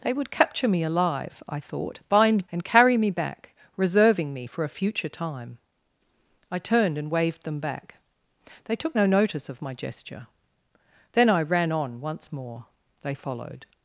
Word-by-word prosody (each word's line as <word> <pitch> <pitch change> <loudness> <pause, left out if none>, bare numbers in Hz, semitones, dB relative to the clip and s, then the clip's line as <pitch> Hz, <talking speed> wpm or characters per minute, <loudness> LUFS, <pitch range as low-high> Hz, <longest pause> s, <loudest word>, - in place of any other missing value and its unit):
They 250 - -1
would 280 0 -5
capture 255 - +2
me 180 -6 +2
alive, 165 -2 -2
I 145 - -6
thought, - - -8
bind 210 -2 +5
and 175 0 -5
carry 240 +4 +7
me 215 -2 +2
back, 170 -3 -6 0.2
reserving 190 -5 +4
me 125 -2 -9
for 160 - -5
a 150 - -4
future 195 -5 -3
time! 130 -8 -9 0.9
I 180 - -3
turned 200 -5 +2
and 150 +1 -6
waved 165 0 -1
them 150 -2 -6
back. 155 - -7 0.7
They 225 -1 -2
took 320 -2 -4
no 205 -2 +4
notice 195 -7 +2
of 130 -2 -12
my 135 -3 -7
gesture. 125 - -11 0.9
Then 240 -1 +6
I 180 -6 +4
ran 170 +1 +1
on 135 -7 -4
once 155 +3 -7
more. 120 -4 -11 0.4
They 140 -1 -4
followed. 130 -3 -10
165 Hz, 170 wpm, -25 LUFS, 145-210 Hz, 0.9 s, carry